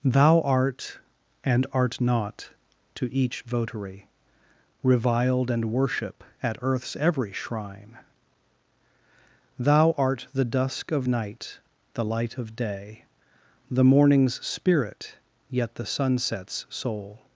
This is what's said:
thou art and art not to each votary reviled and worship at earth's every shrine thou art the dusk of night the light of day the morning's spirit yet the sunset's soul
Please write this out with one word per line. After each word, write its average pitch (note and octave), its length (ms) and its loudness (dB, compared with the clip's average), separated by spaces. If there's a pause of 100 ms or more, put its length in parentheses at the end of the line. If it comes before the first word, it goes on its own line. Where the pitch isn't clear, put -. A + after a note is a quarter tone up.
thou C#3+ 380 4
art C3 560 -2 (460)
and C3 300 2
art B2+ 280 -2
not A#2 480 -2 (460)
to - 180 -4
each B2+ 300 -2
votary A2 640 -6 (720)
reviled B2 720 2
and A#2 140 0
worship A2+ 580 -4 (180)
at A2+ 200 -4
earth's B2+ 340 -4
every C#3+ 360 -2
shrine G#2 680 -10 (1600)
thou D3+ 400 4
art C3+ 340 -2
the C3+ 120 0
dusk B2+ 460 -4
of C#3 160 -2
night A#2 540 -4 (360)
the A#2 100 -2
light A2+ 340 -4
of A2 180 -10
day G#2 520 -8 (640)
the B2+ 140 4
morning's C3+ 600 8
spirit - 720 -2 (340)
yet B2 280 -2
the A2+ 100 -6
sunset's B2 840 -4
soul G#2+ 540 -8 (120)